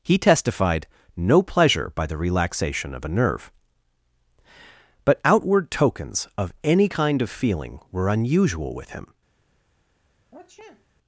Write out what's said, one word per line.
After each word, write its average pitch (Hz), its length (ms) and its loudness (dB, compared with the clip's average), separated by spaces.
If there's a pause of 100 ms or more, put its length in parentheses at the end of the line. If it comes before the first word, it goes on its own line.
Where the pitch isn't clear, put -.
He 185 140 2
testified 101 680 2 (280)
no 104 260 4
pleasure 151 540 0
by 80 120 -4
the 76 100 -8
relaxation 85 800 -4
of 62 100 -12
a 76 40 -8
nerve; 90 420 -2 (1500)
but 139 200 2
outward 190 440 2
tokens - 560 -2 (120)
of 95 160 -4 (100)
any 185 240 4
kind 147 380 0
of - 80 -4
feeling 73 480 -4 (120)
were 92 180 0
unusual 110 680 0
with - 160 -14
him. - 240 -14 (1900)